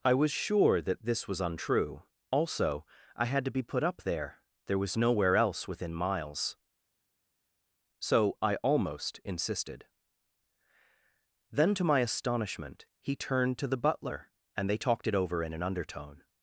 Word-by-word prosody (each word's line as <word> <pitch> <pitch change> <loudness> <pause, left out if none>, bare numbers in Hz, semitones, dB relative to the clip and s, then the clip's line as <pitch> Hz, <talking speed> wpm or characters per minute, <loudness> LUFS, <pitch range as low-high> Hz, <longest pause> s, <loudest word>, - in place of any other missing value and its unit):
I 125 -1 +6
was 150 +3 +3
sure 210 +7 +4
that 95 +4 -3
this 120 -1 0
was 95 -2 -3
untrue, 85 -2 0 0.3
also 130 - 0 0.3
I 120 - +1
had 135 +2 0
to 135 - -1
be 130 - 0
put 120 - -2
up - - 0
there, - - -4 0.3
there 100 -1 0
was 100 +2 -2
nowhere 115 -5 +4
else - - +2
within 85 -2 -6
miles, 85 -4 -2 1.4
so - - +3
I - - +3
almost - - 0
insisted. 90 -4 -3 1.6
Then 165 +8 +4
to 185 - 0
my 150 -5 +5
astonishment 120 -2 -2 0.2
he 140 - -3
turned 130 -2 +1
to 140 - -2
the 130 -2 -2
butler - - -1 0.2
and 100 - -1
they 105 - +2
talked 115 0 0
it 110 - +1
over 90 -3 +1
in 80 0 -5
an 80 - -5
undertone. 80 -6 -6
110 Hz, 155 wpm, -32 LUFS, 90-130 Hz, 1.6 s, I